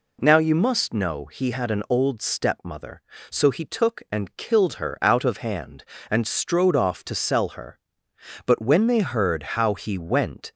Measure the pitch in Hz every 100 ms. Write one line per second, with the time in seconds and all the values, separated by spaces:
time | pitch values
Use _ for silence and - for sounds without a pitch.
0 | _ _ 139 160 160 156 240 240 - 110
1 | 90 76 71 - 127 117 120 104 - 123
2 | 135 117 - - 117 - 87 76 - -
3 | _ - - - 143 127 156 - 233 -
4 | - 214 196 - - 226 180 - 76 67
5 | 101 120 131 107 117 95 69 67 - -
6 | - 110 113 - - 170 185 147 95 -
7 | - 110 - 127 95 - 62 - _ _
8 | _ _ - - - 123 113 165 226 240
9 | 143 117 95 80 - - 113 101 - 95
10 | 82 131 98 - -